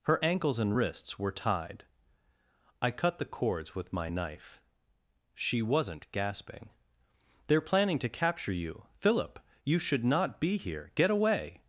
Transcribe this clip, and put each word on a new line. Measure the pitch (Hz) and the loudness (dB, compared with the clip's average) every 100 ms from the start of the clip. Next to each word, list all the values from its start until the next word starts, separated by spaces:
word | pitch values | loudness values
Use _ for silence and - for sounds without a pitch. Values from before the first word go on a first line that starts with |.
Her | - 156 | 2 2
ankles | 160 180 156 117 | 2 2 0 2
and | 107 | 2
wrists | 110 98 - - - | 2 0 -2 -12 -4
were | 98 | -4
tied. | - 113 92 82 98 - _ _ _ _ _ _ _ _ _ | -2 0 0 -2 -12 -18 _ _ _ _ _ _ _ _ _
I | 123 | -4
cut | 120 175 - | 2 0 0
the | |
cords | - - 120 87 80 | -8 -2 0 0 -4
with | 95 87 | -8 -4
my | 90 82 | -4 -2
knife. | 87 82 76 - - _ _ _ _ _ _ _ | -2 -4 -8 -18 -20 _ _ _ _ _ _ _
She | - - 120 | -8 -2 0
wasn't | 110 151 113 78 - | 2 0 0 -8 -6
gasping. | 98 101 101 - - - _ _ _ _ _ _ _ - | -4 -2 -4 -12 -16 -18 _ _ _ _ _ _ _ 2
"They're | 156 | 2
planning | 156 190 202 151 | 4 2 4 2
to | 120 | -2
capture | - - - - | 0 0 0 -4
you. | 90 82 - - _ | -2 -4 -8 -18 _
Philip! | 202 226 82 - _ _ | 2 2 -2 -10 _ _
You | - 170 | 0 0
should | - 135 | 2 2
not | 120 151 165 117 | 2 2 0 -2
be | 170 202 | -2 0
here! | 95 76 76 | -4 -8 -6
Get | - 185 | 2 2
away!" | 208 214 185 78 - | 4 2 0 -4 -12